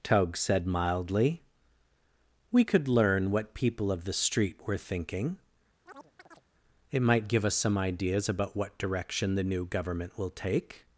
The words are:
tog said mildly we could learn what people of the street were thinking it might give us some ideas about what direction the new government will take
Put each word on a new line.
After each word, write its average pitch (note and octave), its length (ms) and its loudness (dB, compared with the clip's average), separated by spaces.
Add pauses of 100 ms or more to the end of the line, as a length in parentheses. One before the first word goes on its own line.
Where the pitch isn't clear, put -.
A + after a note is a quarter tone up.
tog F#2 320 2
said F#2+ 300 0
mildly F2+ 760 0 (1080)
we B3 120 4
could F#3 260 2
learn G2 440 4
what G#2+ 240 -2
people A2 360 0
of F2 140 -4
the F#2+ 80 -6
street - 540 0
were G2+ 120 -2
thinking G2 600 -6 (1500)
it C3+ 120 0
might A#2 260 4
give G#2+ 160 2
us G#2 100 2
some G#2 220 0
ideas F#2+ 520 0
about G2 280 -4
what G2+ 220 -6
direction F#2+ 560 -2
the G2 80 0
new F#2 240 -2
government F2 500 -6
will F#2 140 -6
take - 540 -4 (120)